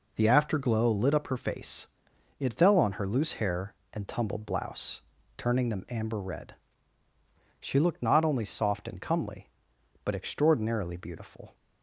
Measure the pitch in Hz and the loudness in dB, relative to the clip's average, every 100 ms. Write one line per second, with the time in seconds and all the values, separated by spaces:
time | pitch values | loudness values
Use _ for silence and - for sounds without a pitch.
0 | _ - 110 131 - 151 131 110 120 104 | _ 2 4 4 4 0 2 2 2 2
1 | 127 147 - 127 110 - - - - _ | 2 0 -2 -4 -4 -4 -4 -4 -6 _
2 | _ _ _ _ 131 - 180 202 110 95 | _ _ _ _ -4 4 4 6 2 0
3 | 98 120 156 - 101 87 101 _ _ 110 | -2 0 -2 -2 0 0 -4 _ _ -8
4 | 98 - 113 107 107 95 - - - - | -6 -4 -2 -4 -4 -4 -4 -8 -8 -8
5 | _ _ _ - 120 127 123 101 - 117 | _ _ _ -4 0 0 0 -2 -4 -4
6 | 110 107 92 78 - - _ _ _ _ | -2 -4 -4 -8 -10 -20 _ _ _ _
7 | _ _ _ _ _ _ - 135 170 - | _ _ _ _ _ _ -2 2 2 0
8 | 117 143 156 135 104 - 104 101 - 92 | 4 4 4 -2 -2 0 0 0 -6 -12
9 | - 170 113 - - _ _ _ _ _ | -2 -2 -2 -8 -16 _ _ _ _ _
10 | - 95 - - 151 143 110 113 87 87 | -4 -4 -6 2 2 4 2 -2 -2 -6
11 | 87 82 - - - _ _ _ | -8 -10 -12 -18 -20 _ _ _